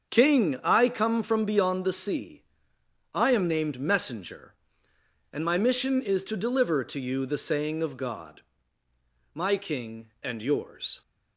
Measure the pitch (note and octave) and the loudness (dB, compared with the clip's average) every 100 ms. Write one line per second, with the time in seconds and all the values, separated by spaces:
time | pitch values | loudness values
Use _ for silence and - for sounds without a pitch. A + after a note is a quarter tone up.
0 | _ - C#4+ C#4+ F#3 C3 D#3+ G#3 B3 B3 | _ 4 6 6 2 0 2 4 4 2
1 | A3+ A3+ - A3 G#3+ G#3 F#3 F#3 F#3 F3 | 0 0 0 0 2 2 2 0 0 0
2 | - D#3 F#2 D2 _ _ _ _ _ _ | 0 -2 -6 -16 _ _ _ _ _ _
3 | _ E3 B3 A#3 F3 D#3+ D#3 B2 D3 G3 | _ 0 2 4 2 0 -2 -4 0 2
4 | - A2+ F2+ D#2+ - _ _ _ _ _ | 0 -4 -10 -14 -18 _ _ _ _ _
5 | _ _ _ D3 E3 F3+ A3+ B3+ C4 C4 | _ _ _ -4 0 2 2 2 2 0
6 | A#3+ F#3+ F#3+ G#3 A3+ C4 G3+ D3+ A#2+ C#3+ | 0 -2 -2 -2 0 0 2 0 0 -6
7 | B2+ C3 C3 C#3+ - D3 D3+ D#3+ D#3+ C3 | -2 -2 -2 -4 -2 -2 -2 -2 -4 -4
8 | B2+ G2 D#2 - _ _ _ _ _ _ | -6 -6 -12 -20 _ _ _ _ _ _
9 | _ _ _ D3+ F#3 G3 - C#3 A2+ A2+ | _ _ _ -4 0 0 -2 -6 -6 -12
10 | A2+ _ C3+ A2+ A#2 D3 D#2+ D2+ - - | -16 _ -8 -4 0 0 -2 -10 -8 -8
11 | _ _ _ | _ _ _